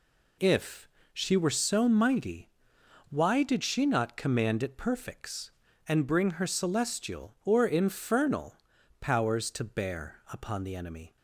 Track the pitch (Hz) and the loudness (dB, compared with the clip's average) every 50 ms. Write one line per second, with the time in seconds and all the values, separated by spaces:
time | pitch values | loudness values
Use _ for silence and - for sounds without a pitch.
0 | _ _ _ _ _ _ _ _ 185 190 160 104 - - - - - _ _ _ | _ _ _ _ _ _ _ _ 4 4 4 4 2 -6 -16 -18 -20 _ _ _
1 | _ _ _ - - - 190 190 165 151 127 - - - 202 208 240 240 226 208 | _ _ _ -8 0 2 2 4 4 2 0 0 0 0 2 2 4 4 4 4
2 | 220 254 269 214 127 98 82 82 - _ _ _ _ _ _ _ _ _ - - | 4 4 2 0 -2 -6 -10 -12 -16 _ _ _ _ _ _ _ _ _ -20 -20
3 | _ _ 139 143 160 185 226 277 285 - 269 190 - - - 240 277 294 233 135 | _ _ 0 2 2 4 4 2 2 2 0 -2 -2 -2 0 0 2 2 2 2
4 | 120 - - - - 139 127 120 113 110 110 110 127 131 - - - 226 254 247 | 0 -2 -6 -4 0 2 2 4 4 2 2 0 -2 -4 -6 -4 -2 -2 -2 -2
5 | - - - _ - - - - - - _ _ _ _ _ _ _ - 156 156 | -6 -14 -14 _ -14 -12 -12 -12 -12 -14 _ _ _ _ _ _ _ 0 0 0
6 | 143 127 156 175 196 196 160 165 185 160 - - - 175 185 226 240 233 - - | 2 2 2 2 2 2 0 -2 -4 -2 -2 -2 -2 0 0 0 -2 -2 -4 -8
7 | - - 90 73 65 - _ _ _ 196 214 240 240 190 147 165 190 196 - - | -8 -8 -8 -10 -10 -16 _ _ _ 2 4 4 4 4 2 2 2 0 -2 -6
8 | - - 226 247 294 285 - 87 71 - - _ _ _ _ _ _ _ _ _ | -4 0 0 2 2 2 0 -2 -4 -10 -16 _ _ _ _ _ _ _ _ _
9 | - - 131 117 113 110 113 117 110 - _ - 117 104 - 113 98 95 90 82 | -2 0 2 2 2 2 0 -2 -2 -6 _ -8 -8 -6 -4 -4 -4 -4 -6 -6
10 | 76 76 - - _ - - - - - 110 95 95 95 92 90 87 85 80 80 | -10 -12 -14 -20 _ -16 -16 -12 -8 -6 -6 -4 -4 -6 -8 -8 -8 -10 -10 -14
11 | 80 85 _ _ | -16 -18 _ _